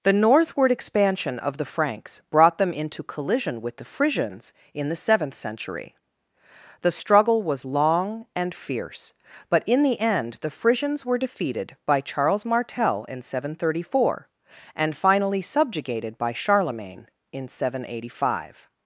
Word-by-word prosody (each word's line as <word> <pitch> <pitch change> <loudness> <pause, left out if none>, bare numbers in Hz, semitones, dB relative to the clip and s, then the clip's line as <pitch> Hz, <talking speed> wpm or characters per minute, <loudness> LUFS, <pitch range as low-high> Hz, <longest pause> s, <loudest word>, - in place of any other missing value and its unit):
The 195 - +5
northward 260 +5 +5
expansion 195 - +1
of 140 +3 -4
the 150 -3 -5
Franks 145 -10 -3
brought 165 +2 +7
them 190 -3 +1
into 155 0 -6
collision 145 - -3
with 120 +1 -7
the - - -13
Frisians 125 - -2 0.2
in 145 0 -4
the 165 - -2
seventh 165 -6 +1
century. 105 0 -7 0.9
The 175 - +3
struggle 215 +5 +5
was 140 -6 -2
long 170 +11 +1
and 180 0 -3
fierce - - -6 0.3
but - - +3
in 255 +5 +4
the 265 -4 +2
end 195 - -1
the 155 - -3
Frisians 260 - 0
were 250 0 0
defeated 240 - -5
by 145 -2 +3
Charles 150 +10 0
Martel 235 0 0
in 130 -1 -10
seven 130 +3 -5
hundred 155 +2 -10
thirty 170 +10 0
four 245 - 0 0.5
and 155 -2 -1
finally 195 +1 +3
subjugated 150 - -1
by 120 0 -2
Charlemagne 120 - 0 0.2
in 135 -1 -8
seven 130 +1 -3
hundred 120 - -10
eighty 120 +1 -2
five. - - -12
165 Hz, 155 wpm, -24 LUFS, 135-220 Hz, 0.9 s, brought